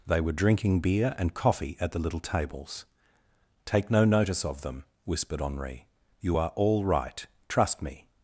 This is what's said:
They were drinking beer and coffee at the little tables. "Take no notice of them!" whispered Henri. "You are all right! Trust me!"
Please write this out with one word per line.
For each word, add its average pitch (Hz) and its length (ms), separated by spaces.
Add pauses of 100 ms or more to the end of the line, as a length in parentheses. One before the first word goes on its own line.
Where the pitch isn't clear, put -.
They 85 160
were 80 100
drinking 95 500
beer 101 360
and 87 160
coffee - 460
at 87 120
the - 80
little 82 200
tables. 73 680 (800)
"Take 104 240
no 110 160
notice 107 400
of 69 160
them!" 65 240 (200)
whispered 78 360
Henri. 67 460 (320)
"You 87 180
are 80 200
all 104 280
right! 71 420 (220)
Trust - 340
me!" - 280 (140)